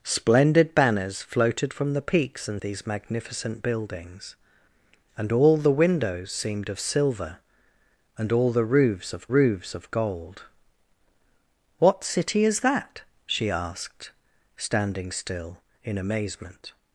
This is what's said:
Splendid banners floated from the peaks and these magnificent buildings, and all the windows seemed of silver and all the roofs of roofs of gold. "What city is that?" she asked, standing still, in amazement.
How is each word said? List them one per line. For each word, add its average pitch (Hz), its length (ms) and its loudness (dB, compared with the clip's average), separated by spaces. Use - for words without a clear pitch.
Splendid 151 680 4
banners 101 480 2
floated 120 520 0
from 143 200 -2
the 143 80 -2
peaks - 460 -2
and 104 140 -6
these 101 260 -8
magnificent 110 800 -6
buildings, 98 720 -6
and 107 140 -4
all 147 260 6
the 151 140 4
windows 135 600 2
seemed 104 380 -6
of 98 100 -6
silver 113 600 -2
and 110 140 -2
all 120 200 2
the 117 140 2
roofs 117 480 2
of 87 160 -14
roofs 117 480 2
of - 180 -12
gold. 95 540 -4
"What 185 260 4
city - 400 0
is 214 180 0
that?" - 400 -2
she 107 240 -2
asked, - 580 -8
standing 95 540 -2
still, 87 500 -10
in 101 160 -4
amazement. 95 720 -6